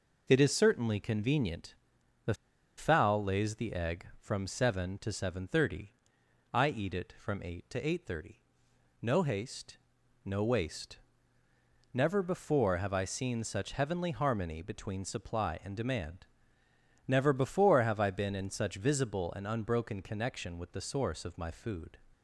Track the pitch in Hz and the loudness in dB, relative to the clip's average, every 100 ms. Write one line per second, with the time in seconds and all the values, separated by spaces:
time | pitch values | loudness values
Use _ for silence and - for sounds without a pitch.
0 | _ _ - 135 139 - 220 - 117 104 | _ _ 4 8 8 6 4 6 0 0
1 | - 107 104 151 101 85 - - _ _ | 0 0 2 2 0 -4 -10 -20 _ _
2 | _ _ - 107 _ _ _ - - 156 | _ _ -4 -4 _ _ _ -6 2 6
3 | 110 107 98 98 107 110 110 87 85 87 | 6 4 2 2 0 -2 -4 -2 -2 -4
4 | - - - 101 95 - 123 95 90 98 | -10 -20 -4 -2 -2 0 0 2 -4 -4
5 | - - 95 92 95 160 135 92 101 _ | -6 -4 -4 -4 -2 0 0 -2 -12 _
6 | _ _ _ _ _ 117 147 117 98 90 | _ _ _ _ _ 0 0 0 -4 -4
7 | - - - 98 90 87 - 123 139 170 | -8 -10 -6 -6 -6 -10 -8 -4 -2 -4
8 | - 82 95 - _ _ _ _ _ _ | -4 -8 -8 -20 _ _ _ _ _ _
9 | 113 156 151 101 120 - - - _ _ | 0 2 2 -2 -4 -12 -16 -20 _ _
10 | _ _ 98 98 110 120 80 - - - | _ _ -4 0 2 2 0 -8 -14 -18
11 | _ _ _ _ _ _ _ _ _ 123 | _ _ _ _ _ _ _ _ _ 0
12 | 156 202 180 175 - 147 104 87 98 95 | 2 2 -2 -6 2 4 4 2 0 0
13 | 95 - 127 117 110 101 98 - 143 175 | -2 -4 -2 -2 -2 -4 -4 -2 -2 -2
14 | 175 113 143 110 85 80 87 104 - 95 | -2 0 0 0 -2 -6 -8 -8 -6 -6
15 | 95 - - 113 95 80 101 101 120 127 | -6 -8 -4 -2 -2 -4 -8 -6 -4 -4
16 | 78 90 - _ _ _ _ _ _ _ | -6 -10 -20 _ _ _ _ _ _ _
17 | - 131 139 131 131 - 202 147 113 104 | 2 4 4 2 0 4 6 8 6 2
18 | 104 95 101 98 95 - 104 95 113 143 | 2 2 -2 -2 -4 -2 -4 0 0 2
19 | 123 98 87 - 101 113 104 117 117 98 | 0 0 -4 -4 -6 -4 0 -2 -2 -8
20 | - 104 123 - 92 85 87 98 - 139 | -6 -4 -4 -6 -10 -8 -8 -8 -6 -2
21 | 110 80 - - 82 - 117 90 82 - | -2 -4 -10 -6 -8 -6 -6 -6 -10 -18
22 | - _ | -20 _